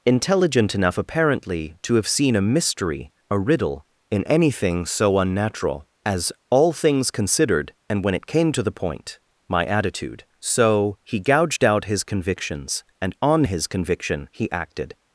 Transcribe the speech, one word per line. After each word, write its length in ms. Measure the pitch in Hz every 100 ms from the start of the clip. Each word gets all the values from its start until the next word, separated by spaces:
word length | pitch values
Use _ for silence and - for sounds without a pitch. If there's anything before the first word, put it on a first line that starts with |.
"Intelligent 680 | - 123 - 190 180 131 104
enough 240 | 98 92 95
apparently 760 | 95 160 156 131 - 85 78 82
to 120 | -
have 120 | 117 104
seen 280 | - 139
a 60 | 107
mystery, 680 | 98 143 - - 92 69 64 _ _
a 80 | 101
riddle, 480 | 98 156 82 69 _ _ _
in 140 | 101
anything 600 | - 156 160 - 98 87
so 340 | 85 - 107 98
unnatural 640 | 92 95 107 - - 71 - _
as 260 | 104 95 82 - _
all 240 | 127 170
things 380 | 156 160 139 127
considered 640 | - 101 - 151 80 71 _ _
and 160 | 101
when 120 | 95
it 100 | 92
came 260 | - 156 165
to 120 | 131
the 80 | 101
point 480 | - 90 73 - - _ _ _
my 180 | 90
attitude. 580 | - 104 98 - 69 - - _
So 580 | - - 113 107 104 101
he 160 | - 107
gouged 440 | 92 143 170 -
out 220 | 120 104
his 180 | 95 101
convictions, 800 | - 101 90 90 - 76 73 - _ _
and 140 | 95 -
on 220 | 139 160
his 260 | 120 90 -
conviction 640 | 92 87 85 - 78 69
he 180 | - 110
acted." 440 | 87 78 - 65 - _